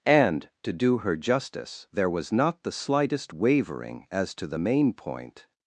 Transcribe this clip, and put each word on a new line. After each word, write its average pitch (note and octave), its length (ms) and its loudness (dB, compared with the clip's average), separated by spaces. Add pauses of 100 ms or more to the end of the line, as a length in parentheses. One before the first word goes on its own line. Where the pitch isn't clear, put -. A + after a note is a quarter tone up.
And, B2 440 4 (140)
to G#2 100 -4
do B2 260 2
her G2+ 160 0
justice, A2+ 760 -4
there F#2+ 160 0
was E2+ 220 -2
not C#3 320 0
the G2+ 80 -4
slightest C#3+ 640 -2
wavering D#2+ 760 -2
as F#2 260 -4
to F2+ 100 -8
the D2+ 120 -6
main A#2 380 2
point. B1 540 -12 (200)